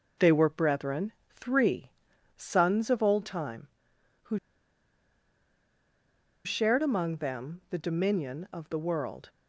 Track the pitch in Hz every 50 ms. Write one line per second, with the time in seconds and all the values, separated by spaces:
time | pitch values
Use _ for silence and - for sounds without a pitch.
0 | _ _ _ _ 185 170 156 147 160 151 - - 165 151 143 143 - 139 135 151
1 | 196 220 _ _ _ _ _ - - 247 254 269 254 185 120 - - - _ _
2 | _ _ _ _ _ _ _ _ - - - 190 175 175 202 220 220 - 254 214
3 | 226 202 208 208 208 - - 180 151 127 113 120 147 - _ _ _ _ _ _
4 | _ _ _ _ _ - 113 104 _ _ _ _ _ _ _ _ _ _ _ _
5 | _ _ _ _ _ _ _ _ _ _ _ _ _ _ _ _ _ _ _ _
6 | _ _ _ _ _ _ _ _ _ - - - 226 214 233 277 311 294 233 190
7 | 170 165 165 156 156 135 131 120 123 147 170 180 _ _ - 165 - 170 165 165
8 | 185 202 208 185 147 127 127 151 180 - - 170 156 _ 160 156 156 175 170 156
9 | 131 104 - - - - _ _ _